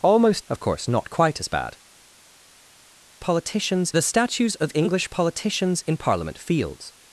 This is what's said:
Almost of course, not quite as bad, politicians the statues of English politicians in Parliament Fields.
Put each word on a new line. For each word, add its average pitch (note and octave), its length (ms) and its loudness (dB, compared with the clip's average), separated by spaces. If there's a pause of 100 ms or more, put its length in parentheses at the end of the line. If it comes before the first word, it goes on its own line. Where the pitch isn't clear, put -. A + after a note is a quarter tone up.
Almost G#3+ 460 4
of A#2 100 -2
course, F2+ 300 -2
not A#2+ 220 0
quite D#3+ 280 0
as D#3 100 -8
bad, B1+ 300 -4 (1400)
politicians F#3 760 0
the D#3+ 80 2
statues A#3 540 0
of - 180 -2
English E3+ 360 0
politicians F#3 760 -2
in D#3+ 120 0
Parliament E2+ 400 -2
Fields. A2 560 -4 (180)